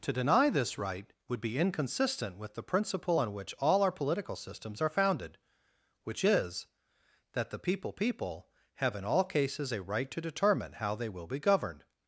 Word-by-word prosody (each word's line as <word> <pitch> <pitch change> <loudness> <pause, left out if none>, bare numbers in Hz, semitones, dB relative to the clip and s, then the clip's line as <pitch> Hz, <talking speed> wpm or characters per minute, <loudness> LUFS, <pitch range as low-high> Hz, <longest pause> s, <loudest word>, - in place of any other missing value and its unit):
To - - -2
deny 180 - +6
this 125 - 0
right 95 -1 -5 0.2
would 120 -3 -3
be 115 +3 -2
inconsistent 175 - 0
with 105 0 -10
the - - -7
principle 185 -3 +1
on 110 -6 +1
which 100 -1 -7
all 190 +8 +5
our 190 - +4
political 170 +3 -2
systems 105 -1 -10
are 155 - +3
founded, 195 +2 +1 0.7
which - - -5
is, 90 0 +3 0.7
that - - -2
the - - -6
people 185 +1 -2
people 95 - -3 0.3
have, - - 0
in 100 -1 -7
all 185 - +4
cases, 145 -5 0
a 105 -5 -3
right 110 +8 -2
to 150 +6 -5
determine 165 +5 +2
how 105 -2 -2
they 115 +1 -4
will 90 -4 -10
be 135 - -4
governed. 195 +5 +2
140 Hz, 185 wpm, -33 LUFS, -, 0.7 s, deny